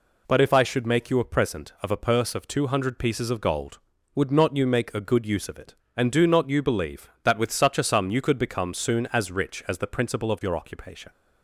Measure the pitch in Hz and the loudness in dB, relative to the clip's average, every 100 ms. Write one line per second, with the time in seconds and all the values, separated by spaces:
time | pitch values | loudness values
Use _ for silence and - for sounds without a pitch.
0 | _ _ - 131 135 135 123 135 117 120 | _ _ 0 2 6 4 4 -2 0 0
1 | - 127 113 - 101 80 73 _ - 101 | 2 -2 0 0 0 -4 -14 _ -4 -2
2 | - 120 117 101 - 139 143 139 131 120 | 2 0 0 -6 -4 -2 0 0 -2 -2
3 | 120 110 117 117 92 76 71 - _ _ | -4 -2 -4 0 0 -2 -6 -16 _ _
4 | _ - 139 143 160 143 131 120 120 107 | _ -4 2 4 4 4 2 2 0 -6
5 | 98 123 107 101 - - - _ _ - | 2 2 2 -4 -4 -14 -18 _ _ -2
6 | 123 139 170 165 135 143 139 110 78 71 | 0 4 4 4 2 -2 0 0 -2 -8
7 | - _ - 110 113 - 139 - 135 110 | -18 _ 0 2 0 2 2 2 0 0
8 | 92 120 - 131 123 - 90 85 - 117 | 0 -2 0 0 -2 -2 -4 -4 -2 0
9 | 120 120 92 87 90 - - 92 - - | 0 -2 -2 -4 -4 -6 -8 -6 -4 -4
10 | 120 120 113 104 98 82 - - - 90 | -2 -2 -2 -2 -2 -4 -6 -16 -16 -16
11 | - _ _ _ | -20 _ _ _